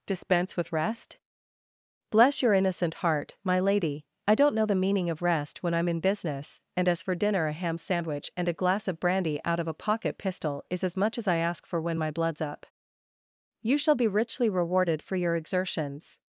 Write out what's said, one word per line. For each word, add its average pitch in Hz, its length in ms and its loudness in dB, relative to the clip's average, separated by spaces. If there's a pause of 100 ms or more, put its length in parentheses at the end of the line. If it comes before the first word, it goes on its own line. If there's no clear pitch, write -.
"Dispense 180 520 0
with - 160 -4
rest? 170 460 -4 (880)
Bless 220 320 4
your 233 120 4
innocent 185 420 2
heart, 156 480 -2
my 185 160 2
lady, 185 480 0 (200)
I 214 80 6
don't 277 200 4
know 220 100 2
the 208 100 2
meaning 185 340 2
of 160 120 -4
rest 165 420 0
when 170 100 0
I'm 170 160 0
in 165 100 0
business; 156 600 -2 (160)
and 180 120 2
as 175 160 0
for 185 100 -2
dinner, 185 340 0
a 151 60 -2
ham 165 240 -4
sandwich 165 580 -4
and 175 120 -2
a 170 120 -2
glass 190 280 0
of 175 120 -2
brandy 175 460 0
out 170 140 0
of 160 80 -2
a 160 80 -4
pocket - 420 -2
pistol 151 540 -4
is 180 120 -2
as 180 140 -2
much 214 220 0
as 214 80 -4
I 175 100 2
ask 170 300 -2
for 170 120 -2
when 165 200 -2
my 156 120 -2
blood's 165 300 -2
up." 147 260 -6 (920)
"You 240 160 2
shall 294 200 2
be 233 120 2
richly 220 400 0
rewarded 180 540 0
for 190 160 -4
your 175 180 0
exertions." 160 800 -4 (200)